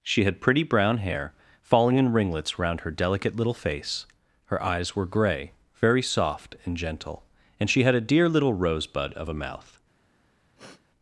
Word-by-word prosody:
She 115 Hz, -, +2 dB
had 100 Hz, -2 st, -1 dB
pretty 130 Hz, +5 st, +4 dB
brown 115 Hz, -7 st, +2 dB
hair, 95 Hz, -4 st, -5 dB, 0.3 s
falling 120 Hz, +1 st, +4 dB
in 130 Hz, -3 st, +3 dB
ringlets 90 Hz, -9 st, -1 dB
round 85 Hz, -1 st, -2 dB
her 85 Hz, -, -6 dB
delicate 90 Hz, +5 st, -2 dB
little 120 Hz, +1 st, 0 dB
face; 75 Hz, -10 st, -5 dB, 0.4 s
her -, -, -3 dB
eyes 90 Hz, +1 st, -2 dB
were 100 Hz, -2 st, -1 dB
gray, 105 Hz, -1 st, -1 dB, 0.2 s
very 120 Hz, +3 st, +4 dB
soft -, -, -2 dB
and 85 Hz, -, -5 dB
gentle, 80 Hz, -2 st, -8 dB, 0.4 s
and 105 Hz, -, 0 dB
she 130 Hz, +6 st, +5 dB
had 130 Hz, 0 st, +5 dB
a 120 Hz, -, +3 dB
dear 150 Hz, +10 st, +4 dB
little 145 Hz, -6 st, +2 dB
rosebud 80 Hz, -5 st, -2 dB
of 80 Hz, +1 st, -9 dB
a 80 Hz, -, -6 dB
mouth. 70 Hz, -4 st, -11 dB
100 Hz, 170 wpm, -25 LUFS, 85-120 Hz, 0.4 s, she